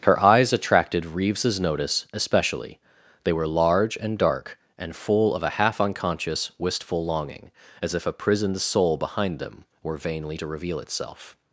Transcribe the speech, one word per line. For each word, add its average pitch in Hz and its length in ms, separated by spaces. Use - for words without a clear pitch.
Her 95 160
eyes 113 320
attracted 87 540
Reeves's 95 540
notice 76 520
especially; - 680
they 87 100
were 80 140
large 85 500
and 110 200
dark 76 400
and 82 180
full 107 400
of 85 80
a 78 60
half 110 300
unconscious, 87 800
wistful 85 480
longing, 78 460
as 82 100
if 85 140
a 82 60
prisoned 101 480
soul 87 360
behind 85 400
them 53 280
were 80 140
vainly 78 420
to 80 100
reveal 78 340
itself. - 580